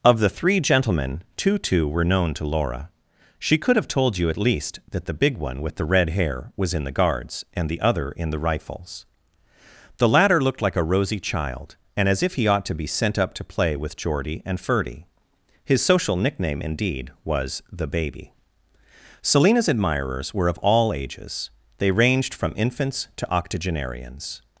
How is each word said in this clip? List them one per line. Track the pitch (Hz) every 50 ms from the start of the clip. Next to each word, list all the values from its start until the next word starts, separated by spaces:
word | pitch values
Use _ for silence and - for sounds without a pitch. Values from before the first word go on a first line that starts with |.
| -
Of | 123 120 110
the | 107 95
three | - - - 180 202 190
gentlemen | 143 - 143 131 131 120 92 76 69 67 67 80 - _ _
two | - - 196 208 202
two | - - 95 85 78
were | 73 76 85 85
known | 87 95 95 87 82 76
to | - 78
Laura; | 73 78 78 73 62 60 64 73 - _ _ _ _ _ _ _ _ _
she | _ - - 156 156
could | - - 247
have | 226 151
told | - - 139 131 127 101
you | 87 85 80
at | 80 92 104
least | 120 110 76 - - - - _ -
that | - 92 -
the | - 80 76
big | 143 147 131
one | 92 73 65 64 67
with | 76 78 -
the | - 78
red | 76 92 92 87 80
hair | 82 98 87 76 65 64 - - _
was | - 95 85 90
in | 80 71
the | 69 71
Guards | - 92 85 69 60 - - - - - _ _
and | 90 85 76
the | 82 82
other | - 113 110 87 71 69 -
in | - 85 80
the | 78 76
Rifles; | 76 82 80 78 - - 73 - 87 - - - - _ _ _ _ _ _ _ _ _ _ _ _ - - - - - - -
the | 123 113
latter | 123 156 190 202 180 160
looked | 131 131 - -
like | 117 98 90
a | 95
rosy | 80 80 90 98 98 92 110 95
child | - - - 85 73 69 64 62 - - - _ _ _ _
and | 104 98 98
as | 98 95 175
if | 185 -
he | - 113
ought | 107 101 101 -
to | - 90 76
be | 78
sent | 73 - - 117 107 104 107
up | 95 87 -
to | - - - -
play | - 92 82 76
with | 71 73 76 -
Geordie | - - 85 76 71 69 76 78 - -
and | 90 92 -
Ferdy: | - - 127 110 92 62 - 78 85 _ _ _ _ _ _ _ _ _ _ _ _
his | - 139 123 -
social | - 180 180 - - 95
nickname | 90 101 143 - - 92 80 73 71 -
indeed | 78 80 76 107 95 71 65 65 64 - _ _
was | - 76 69 67 67 - - - _
the | - 87 82
Baby. | 71 82 85 80 73 - - - - _ _ _ _ _ _ _ _ _ _ _ _ _ - - - - _
Selina's | - - - 143 147 196 233 247 226 185
admirers | 135 110 98 82 76 71 67 65 65 65 67 - -
were | 104 87
of | 87 85 - -
all | 101 110 117 117 110 87
ages | 69 67 64 - - - - - - - - _ _ _ _ _
they | _ 101 98
ranged | 92 101 117 127 131 131 131 - -
from | - - 82 -
infants | - 110 123 127 - 139 139 - - - - _
to | - - -
octogenarians. | 90 87 85 - 104 87 82 92 82 76 67 64 62 62 62 60 65 71 - - - - _ _ _ _